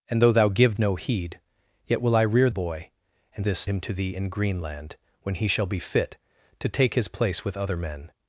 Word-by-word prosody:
And 115 -1 0
though 120 0 +8
thou 110 -2 +5
give 110 +3 +5
no 100 -3 +2
heed, 90 -4 -4 0.5
yet - - 0
will 120 -1 +2
I 110 - +6
rear 120 +4 +4
boy, 85 -7 -6 0.4
and 105 - -5
this 100 -1 +1
him 100 -1 -2
to 105 - -5
thee 95 0 -4
in 95 +1 -4
Greenland, 90 -7 -5 0.3
when 100 -1 -4
he 105 +5 -1
shall 100 +1 +2
be 95 0 -4
fit - - -2 0.4
to - - -2
take 130 -5 +2
his 120 -7 +2
place 100 -1 0
with 100 - -5
other 100 -2 -3
men. 80 -2 -8
100 Hz, 215 wpm, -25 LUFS, 90-110 Hz, 0.5 s, though